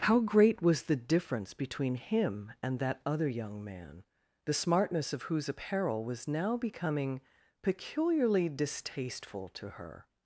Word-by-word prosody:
How 225 Hz, +3 st, +7 dB
great 215 Hz, -3 st, +6 dB
was 170 Hz, -4 st, +5 dB
the 155 Hz, -, +2 dB
difference 130 Hz, -, -1 dB
between 130 Hz, -1 st, -3 dB
him 125 Hz, -, -1 dB
and 130 Hz, 0 st, -2 dB
that 130 Hz, 0 st, -2 dB
other 150 Hz, +1 st, +1 dB
young 105 Hz, -4 st, -6 dB
man, 90 Hz, -4 st, -13 dB, 0.4 s
the 150 Hz, -, 0 dB
smartness 170 Hz, -1 st, +2 dB
of 140 Hz, -, -5 dB
whose 155 Hz, -3 st, -2 dB
apparel 160 Hz, -, -2 dB
was 120 Hz, +1 st, -7 dB
now 175 Hz, +11 st, 0 dB
becoming 150 Hz, -, -3 dB, 0.4 s
peculiarly 220 Hz, -, +2 dB
distasteful 130 Hz, -8 st, -5 dB
to -, -, -11 dB
her! -, -, -14 dB
145 Hz, 140 wpm, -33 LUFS, 125-185 Hz, 0.4 s, How